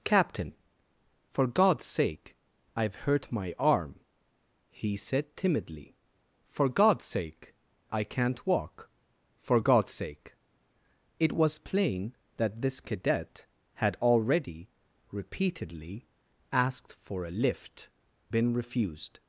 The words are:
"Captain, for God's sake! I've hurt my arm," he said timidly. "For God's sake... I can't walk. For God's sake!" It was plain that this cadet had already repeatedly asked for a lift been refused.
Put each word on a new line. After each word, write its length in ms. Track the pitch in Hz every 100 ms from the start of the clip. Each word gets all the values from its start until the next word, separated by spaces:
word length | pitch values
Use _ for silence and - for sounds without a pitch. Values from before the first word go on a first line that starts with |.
"Captain, 500 | - 208 170 - 82 - _ _ _ _ _ _ _
for 200 | - 131
God's 380 | 120 190 160
sake! 500 | - - 117 78 - _ _ _ _
I've 200 | - 110 - -
hurt 240 | 143 -
my 220 | 110 92 -
arm," 440 | 143 117 76 - _ _ _ _ _ _ _
he 260 | - 107 104
said 380 | - 131 -
timidly. 600 | - 185 131 92 78 - _ _ _ _ _ _
"For 220 | - 139
God's 360 | 127 214 147
sake... 480 | - 107 82 - - _ _ _ _
I 140 | 110
can't 420 | 104 - 123 127 -
walk. 420 | 156 78 - - _ _ _ _ _
For 200 | - 120
God's 340 | 123 120 -
sake!" 440 | - 82 76 - _ _ _ _ _ _ _ _ _
It 140 | 160
was 260 | 170 156 -
plain 580 | - 196 180 92 104 - _ -
that 260 | 110 113
this 180 | 131 -
cadet 680 | - 101 139 123 85 - - _ _
had 220 | - 107 92
already 680 | 120 120 110 165 127 80 95 _ _ _ _
repeatedly 960 | 101 92 - 95 - 82 82 80 104 _ _ _ _ _
asked 400 | 131 127 - -
for 320 | - - 95
a 60 | 85
lift 580 | 92 127 - - - - _ _ _ _
been 240 | 113 120
refused. 640 | 120 117 127 98 76 - -